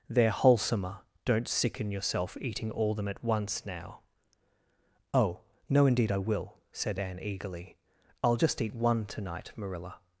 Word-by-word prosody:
They're 115 -3 +5
wholesomer. 100 -5 +4 0.2
Don't 120 -2 +2
sicken 110 -3 0
yourself 95 -2 -2
eating 115 -3 -3
all 110 -1 0
them 105 -1 -3
at 100 - -6
once 110 -3 -1
now." 90 -3 -9 1.1
"Oh, - - +3 0.3
no, 140 0 +7
indeed, 120 -5 +4
I 100 - +1
will," 105 +1 -2 0.2
said 100 -2 -2
Anne 95 -2 -4
eagerly. 95 -3 -7 0.5
"I'll 120 -1 +5
just 155 +3 +2
eat 110 -1 -2
one 115 -1 +2
tonight, 95 -4 -8
Marilla. 95 -3 -8
105 Hz, 145 wpm, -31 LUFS, 95-115 Hz, 1.1 s, no